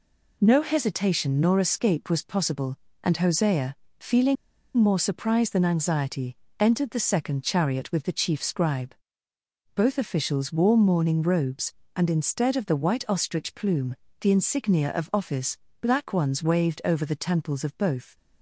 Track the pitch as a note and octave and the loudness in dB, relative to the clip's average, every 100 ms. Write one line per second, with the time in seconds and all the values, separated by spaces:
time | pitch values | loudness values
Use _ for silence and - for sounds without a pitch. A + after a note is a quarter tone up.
0 | _ _ _ _ G3+ C4+ D#4 D#4 A3 - | _ _ _ _ 4 4 2 0 0 -2
1 | G3 E3+ C#3 C3+ E3+ F#3+ F#3 - A3+ D#3 | -2 0 0 0 2 2 0 0 0 0
2 | - E3 - G3+ - C#3+ C3 C3+ - _ | -2 -4 -2 -4 -4 -4 -4 -6 -14 _
3 | - E3+ F3+ D#3+ G#3+ E3+ C3 - - _ | -2 0 0 2 0 0 -2 -8 -20 _
4 | - B3 B3+ C4+ _ _ _ B3 G#3 F#3 | 0 2 2 -2 _ _ _ 2 2 2
5 | - F#3 A3 A3+ A#3 F#3 F3 E3+ D3+ D3+ | -2 -4 0 0 2 2 2 0 0 0
6 | C#3 C#3 B2+ - - - G#3+ A#3 C#4 A#3+ | -2 -4 -8 -10 -20 0 2 2 -2 -4
7 | - F3+ - C#3 - F#3 D3 C3 - E3 | -2 -2 -2 -4 -2 0 0 -2 -2 -4
8 | - - - D3+ - - E3 C3+ B2+ - | -4 -4 -2 -2 -4 -2 -2 -2 -8 -14
9 | _ _ _ _ _ _ _ - A#3 C4+ | _ _ _ _ _ _ _ 0 0 0
10 | A3+ E3 - C#3 C#3 D#3+ F#3+ A#3 G3 F3 | -2 -4 -2 -2 -2 2 4 6 4 4
11 | E3 D#3+ D#3+ F3+ C3+ C3 - - - - | 2 0 2 0 -2 -4 -10 -12 -12 -2
12 | E3+ D#3+ - - B3 C4 G#3 D3 D#3+ B3 | 0 2 -2 -2 0 0 -2 0 0 -2
13 | - F#3 - E3 - - G3+ D#3+ B2+ B2 | -2 -4 -2 -4 -6 -6 -2 0 -2 -8
14 | - _ G3+ G3 - C#4 - E3+ C#3+ - | -16 _ 2 2 2 -2 0 2 2 -2
15 | D3+ G#3 - C3+ C3 - - _ A#3 C4+ | -2 -4 -2 -4 -4 -10 -16 _ -2 -2
16 | - F#3 C#3 C3+ D#3+ E3+ E3+ D#3 - D#3+ | 0 -2 0 0 0 2 0 -2 -2 -2
17 | D3+ D3+ - F3 D#3 C#3 D3 - G3 B2+ | -2 -4 0 -2 -2 -4 -4 -2 -2 -2
18 | - _ _ _ | -8 _ _ _